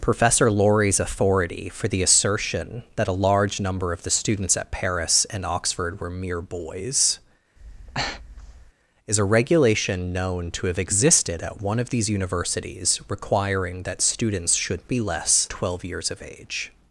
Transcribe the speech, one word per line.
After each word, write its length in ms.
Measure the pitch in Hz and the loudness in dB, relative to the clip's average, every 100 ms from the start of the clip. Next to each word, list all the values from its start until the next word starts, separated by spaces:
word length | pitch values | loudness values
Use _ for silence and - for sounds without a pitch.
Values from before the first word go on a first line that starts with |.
Professor 480 | - 107 117 - 123 | 0 4 4 6 4
Laurie's 500 | 104 101 107 101 95 | 6 6 6 4 2
authority 680 | 90 - 98 95 87 - 92 | 0 0 2 4 0 -4 -10
for 180 | - 110 | -6 -2
the 140 | 95 | 0
assertion 800 | 90 - 101 104 - 90 82 120 - | 6 6 6 0 -2 -4 -6 -10 -10
that 120 | - 104 | -4 -2
a 160 | 92 | 2
large 360 | 98 101 104 - | 4 4 2 0
number 340 | 98 92 90 | -2 -2 -4
of 80 | 87 | -4
the 80 | - | -2
students 480 | - - 101 90 - | 0 0 0 0 0
at 140 | - | 0
Paris 560 | - 92 90 80 - - | -4 -2 -2 2 0 0
and 160 | 101 | -4
Oxford 560 | 90 87 - - 87 98 | -4 -2 -4 -4 -6 -4
were 80 | 87 | -8
mere 320 | 90 92 87 | -6 -6 -6
boys, 800 | 85 90 82 92 104 135 - - _ _ _ _ - - - - - - - - - - - _ _ _ - | -6 -8 -8 -8 -4 2 2 0 _ _ _ _ -20 -18 -10 -6 -6 -8 -14 -18 -18 -20 -20 _ _ _ -4
is 100 | 107 | 0
a 60 | |
regulation 880 | 98 113 120 170 123 107 - 95 90 | 4 2 4 4 6 4 0 -4 -2
known 400 | 90 92 90 85 | -2 -2 -4 -6
to 160 | - 95 | -4 -2
have 100 | 90 | -2
existed 640 | 92 101 143 - - 85 | -2 2 6 4 2 -6
at 180 | 85 82 | -8 -6
one 200 | 98 113 | -2 -2
of 100 | 120 | 0
these 180 | 123 107 | -2 0
universities 920 | 101 92 87 - - 90 92 92 - - | 0 0 -2 -2 -4 -6 -4 -2 -2 -4
requiring 760 | 101 - 107 98 98 90 90 | -8 0 0 2 0 -2 -6
that 180 | 90 92 | -8 -2
students 540 | - - 117 98 85 | -2 0 0 0 0
should 280 | - - 92 - | -2 -2 -6 -2
be 140 | 123 | -2
less 480 | 104 80 - - - | -2 -4 0 0 0
twelve 340 | - 98 90 | -4 -4 -4
years 260 | 90 85 - | -8 -6 -6
of 120 | - | -8
age. 500 | 80 - - - - _ _ | -14 -18 -10 -10 -10 _ _